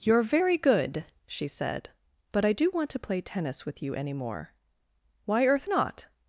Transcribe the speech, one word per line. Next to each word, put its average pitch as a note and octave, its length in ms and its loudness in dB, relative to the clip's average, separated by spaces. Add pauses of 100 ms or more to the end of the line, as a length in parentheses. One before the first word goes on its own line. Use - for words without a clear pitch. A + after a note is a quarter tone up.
"You're A3+ 200 4
very E4+ 340 2
good," E3+ 480 2 (220)
she - 220 -6
said, - 400 -6 (420)
"but G3+ 140 2
I G#3+ 80 4
do D#4+ 180 2
want D#4+ 200 -2
to - 80 -6
play F#3 200 -4
tennis E3 460 -6
with - 180 -8
you C#3 100 -4
any C#3 200 -4
more." A2+ 400 -8 (720)
"Why A#3 220 2
earth C#4 220 2
not?" C#4+ 380 -2 (220)